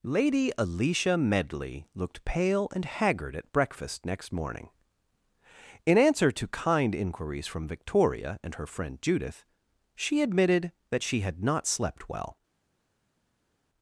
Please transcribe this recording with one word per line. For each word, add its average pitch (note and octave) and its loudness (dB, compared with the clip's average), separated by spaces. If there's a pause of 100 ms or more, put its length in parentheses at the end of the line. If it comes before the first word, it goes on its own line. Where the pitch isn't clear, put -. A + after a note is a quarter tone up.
Lady C4 2
Alicia A#2 2
Medley D2+ 0
looked - -6
pale F#3+ 0
and F#3 -2
haggard E2+ -2
at - -8
breakfast - -2
next - -4
morning. D2+ -4 (1160)
In E3 6
answer A#3 6
to - -4
kind C#3+ 0
inquiries D#2 -4
from D#2+ -6
Victoria D#2+ 0
and F2 -10
her D#2 -8
friend C#2+ -8
Judith, - -2 (500)
she - 0
admitted F3+ 2 (180)
that B2+ -2
she - -2
had F#2 -4
not D3 0
slept - -4
well. - -8 (1400)